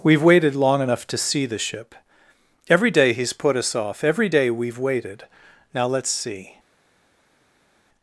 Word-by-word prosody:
We've 155 -1 +5
waited 170 -4 +6
long 140 0 +2
enough 120 -3 -2
to - - -6
see 145 -3 0
the 110 -5 -7
ship. - - -7 0.8
Every 175 +9 +5
day 130 - +4
he's 125 0 -4
put 145 -2 -1
us 120 - -2
off, 105 +4 -6
every 200 +9 +1
day 145 -8 +2
we've 120 +1 -5
waited, 125 -6 -5 0.5
now 125 -1 -1
let's 130 0 -3
see." 95 -1 -6
130 Hz, 155 wpm, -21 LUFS, 120-150 Hz, 0.8 s, waited